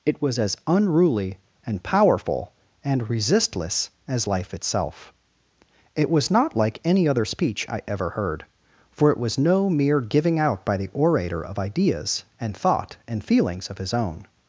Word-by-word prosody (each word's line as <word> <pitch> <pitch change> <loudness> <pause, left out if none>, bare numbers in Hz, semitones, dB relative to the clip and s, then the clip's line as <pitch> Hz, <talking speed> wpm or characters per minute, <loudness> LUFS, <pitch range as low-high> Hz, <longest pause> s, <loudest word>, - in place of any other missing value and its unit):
It 150 - 0
was 130 -4 0
as 105 -3 0
unruly 160 - +3 0.3
and 100 -5 -5
powerful 95 - +2 0.3
and 130 -5 -1
resistless 110 - +1 0.2
as 125 -5 -1
life 95 -1 -3
itself. - - -4 0.8
It 150 0 +1
was 155 -1 +3
not 245 - +3
like 110 0 0
any 175 -1 +4
other 120 -6 +2
speech - - -2
I - - -5
ever - - -3
heard, - - -4 0.5
for 150 0 +4
it - - -2
was 120 -1 -2
no 185 +7 +3
mere 145 -2 +3
giving 150 +7 +1
out 120 -12 +1
by 100 -1 0
the 95 -1 -6
orator 140 - +1
of 95 +2 -8
ideas 160 - 0 0.2
and 110 -5 -5
thought 100 - 0
and 110 -2 -5
feelings 95 - +1
of 100 - -11
his 95 +3 -5
own. 100 -5 -3
120 Hz, 165 wpm, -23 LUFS, 100-155 Hz, 0.8 s, any